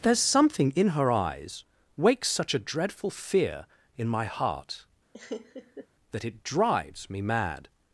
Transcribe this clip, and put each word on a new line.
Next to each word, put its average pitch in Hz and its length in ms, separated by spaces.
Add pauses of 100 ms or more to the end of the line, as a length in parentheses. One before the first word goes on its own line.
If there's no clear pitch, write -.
There's 240 160
something 269 520
in 185 160 (100)
her 135 140
eyes 78 520 (320)
wakes 208 320
such - 280
a 110 100
dreadful 185 460
fear 98 560 (320)
in 113 80
my 113 180
heart, 95 640 (1300)
that 104 100
it 117 220
drives 143 640
me 98 120
mad. 101 460 (260)